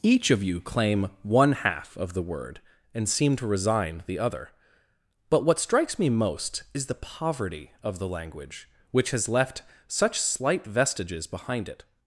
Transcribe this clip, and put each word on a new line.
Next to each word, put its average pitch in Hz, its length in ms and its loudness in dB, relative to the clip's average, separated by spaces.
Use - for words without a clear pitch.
Each 247 280 4
of 107 100 4
you 90 200 -2
claim 104 500 0
one 127 280 6
half 87 440 -2
of 87 180 -6
the 92 80 0
word, 76 380 -8
and 110 140 -2
seem 139 300 4
to 120 100 -4
resign 98 600 0
the 92 120 -4
other. 104 300 -4
But 139 160 4
what 160 140 4
strikes - 400 0
me 170 100 4
most, 110 540 -2
is 139 140 -6
the - 80 -4
poverty 110 760 -6
of 101 160 -4
the 95 80 -4
language 78 600 -10
which 127 200 2
has 117 180 -2
left 127 320 0
such 220 320 0
slight - 480 0
vestiges 98 640 -2
behind 107 400 -6
it." - 160 -14